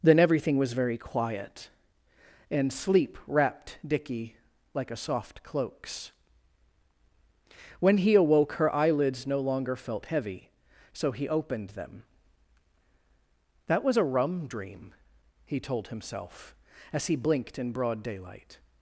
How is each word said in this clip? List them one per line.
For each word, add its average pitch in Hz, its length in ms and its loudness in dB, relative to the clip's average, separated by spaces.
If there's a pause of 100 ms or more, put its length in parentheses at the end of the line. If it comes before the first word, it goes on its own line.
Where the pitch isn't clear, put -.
Then 160 160 8
everything 160 380 4
was 135 160 0
very 123 240 0
quiet, 113 720 -6 (800)
and 135 240 0
sleep 190 440 2 (100)
wrapped 143 580 0
Dickie 135 500 -4 (380)
like 131 180 -6
a 117 60 -8
soft - 460 -6
cloaks. - 680 -8 (1700)
When 196 200 6
he 208 160 4
awoke 151 380 6
her 156 200 2
eyelids 143 540 2
no 139 120 0
longer 131 360 -2
felt - 320 -8
heavy, 104 460 -6 (420)
so 143 180 -2
he 123 160 -6
opened 127 440 -4
them. 101 320 -12 (1600)
"That 233 160 2
was 247 140 2
a 202 60 4
rum 143 440 0
dream," 98 460 -12 (520)
he 139 140 -4
told 120 280 -6
himself, - 680 -12 (380)
as 147 140 -4
he 160 80 0
blinked 135 420 -2
in 123 140 -4
broad 117 320 -2
daylight. 98 560 -12 (220)